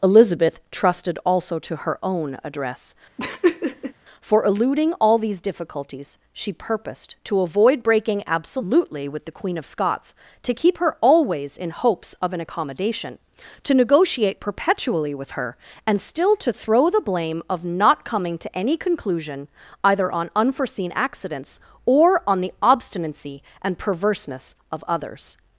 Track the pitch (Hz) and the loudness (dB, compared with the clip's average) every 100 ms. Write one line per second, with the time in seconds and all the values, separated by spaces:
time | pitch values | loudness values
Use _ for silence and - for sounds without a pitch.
0 | 190 208 202 160 160 - _ - 185 175 | 8 8 8 4 0 0 _ 0 0 0
1 | - - - 185 - 165 - 160 - 147 | -4 -4 0 0 0 -4 -6 -6 -6 -4
2 | 185 185 147 135 143 143 131 127 - - | -4 -4 -4 -8 -10 -8 -8 -6 -8 -10
3 | _ - - - 349 - - - - _ | _ -12 -12 0 0 0 -8 -8 -14 _
4 | _ _ - 214 - 202 254 277 320 - | _ _ 2 2 4 2 2 2 0 2
5 | 220 226 214 190 202 180 165 143 139 135 | 2 2 0 -4 -6 -8 -10 -10 -10 -10
6 | 143 - _ - - 175 - 220 - - | -12 -12 _ -8 -8 -8 -6 -6 -4 -10
7 | - - - 196 180 165 226 277 226 220 | -10 -12 -2 0 0 4 4 4 2 2
8 | 220 202 - 165 - - 175 294 302 147 | 0 -4 -2 -4 -2 -4 0 0 0 -8
9 | 143 151 - - 190 170 - - 185 - | -6 -8 -10 -8 -6 -4 -6 -2 -2 -2
10 | - - - _ - 240 339 359 339 - | -6 -12 -20 _ -4 2 2 2 -4 2
11 | 240 330 254 151 143 - 175 160 247 180 | 4 4 4 -2 -4 -6 -8 0 0 0
12 | - - 180 175 160 - 147 135 202 226 | -6 -4 -4 -4 -6 -6 -6 -4 -4 -4
13 | 131 120 _ _ - - - 262 233 285 | -8 -12 _ _ -20 -10 2 4 6 6
14 | 370 - 202 - 214 - - - 269 175 | 4 2 -2 -2 -8 -4 -2 -2 0 -2
15 | 151 143 135 - 123 - - - - 202 | -2 -6 -8 -6 -8 -8 -20 -6 -2 0
16 | - 302 370 415 - - - 226 320 415 | 0 0 2 2 0 -4 2 4 4 2
17 | 262 180 160 165 - 175 175 175 214 294 | -2 -2 -2 -4 -4 -6 -4 2 2 2
18 | - 214 175 165 - 185 214 320 359 339 | -2 -4 -2 -6 -8 -4 -2 -2 -2 -2
19 | 214 170 151 139 143 _ - - 202 196 | -2 -4 -4 -10 -12 _ -20 -2 0 2
20 | 180 170 170 208 240 262 262 - 180 - | 0 -2 -2 0 0 0 -4 -2 -4 -4
21 | 254 - 175 143 - - _ _ - 277 | -4 -4 -8 -8 -8 -10 _ _ 2 6
22 | 339 381 - 185 185 _ 220 262 - - | 6 4 0 0 -2 _ 4 4 0 -4
23 | 160 147 147 139 _ _ 196 175 214 170 | -4 -4 -6 -12 _ _ -6 -2 -2 0
24 | 202 202 - 131 - - _ 160 - 170 | 0 0 -4 -6 -8 -8 _ -10 -4 -4
25 | - - - - _ | -4 -10 -10 -10 _